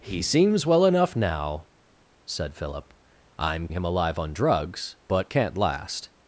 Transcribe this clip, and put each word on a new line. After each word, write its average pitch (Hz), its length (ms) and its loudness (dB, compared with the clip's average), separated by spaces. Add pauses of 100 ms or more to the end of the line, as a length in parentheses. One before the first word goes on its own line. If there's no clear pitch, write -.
"He 92 200 -6
seems 185 440 4
well 165 200 6
enough 180 300 4
now," 78 500 -2 (580)
said 73 300 -6
Philip. 73 400 -10 (440)
"I'm 80 340 -4
him 87 140 -4
alive 85 340 0
on 78 140 -6
drugs, 90 640 -2 (120)
but 95 220 0
can't 107 280 -2
last. 82 520 -4 (200)